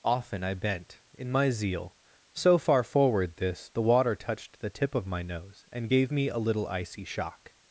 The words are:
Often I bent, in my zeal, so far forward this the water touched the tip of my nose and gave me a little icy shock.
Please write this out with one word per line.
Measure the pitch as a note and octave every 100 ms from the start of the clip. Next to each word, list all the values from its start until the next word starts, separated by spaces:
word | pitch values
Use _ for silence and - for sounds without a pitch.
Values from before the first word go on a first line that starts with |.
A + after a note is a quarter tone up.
Often | A2+ B2 - F#2+
I | F#2
bent, | F#2+ G#2 F2+ F2 - _
in | - B2
my | C3 C#3
zeal, | A2+ G#2 F2+ F2 _ _ _ _
so | - F3+ F3
far | - C3+
forward | A#2+ C#3+ C#3 G#2+ F2+ -
this | F#2 F2 -
the | -
water | A2+ A#2+ B2+
touched | G#2 - A2 - -
the | G#2+
tip | - C#3
of | B2+
my | F#2+ F2
nose | F2 F2 F#2+ - _
and | A#2+ A2+
gave | C3 C3
me | C#3+ C#3
a | A#2
little | A2+ G#2+ G2+
icy | F#2 F2 -
shock. | F#2+ - E2+ - - _ _